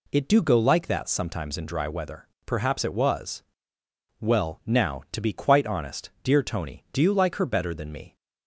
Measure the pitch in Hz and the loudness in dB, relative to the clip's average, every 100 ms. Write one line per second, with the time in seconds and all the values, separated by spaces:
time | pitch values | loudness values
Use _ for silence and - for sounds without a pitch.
0 | _ 143 139 220 156 117 113 170 - 95 | _ -2 4 4 6 4 6 2 0 -4
1 | - - 87 87 76 73 80 82 76 80 | -2 -4 -4 -4 -6 -6 -4 -4 -4 -4
2 | 80 - _ _ - 117 127 139 98 95 | -8 -10 _ _ -6 -2 -2 -2 -2 0
3 | 135 76 57 - _ _ _ _ _ _ | 0 0 -6 -14 _ _ _ _ _ _
4 | _ _ 110 117 82 80 - 120 87 67 | _ _ 2 2 2 -6 0 2 2 -4
5 | - - 107 - - 143 120 92 71 - | -10 -4 -4 -2 4 4 4 -4 -4 -10
6 | - _ - 143 - 104 76 62 _ 127 | -14 _ 2 2 2 -4 -6 -10 _ 0
7 | 170 196 185 - 151 101 85 80 76 76 | 2 2 0 0 -2 0 -2 -6 -8 -10
8 | - _ _ _ | -12 _ _ _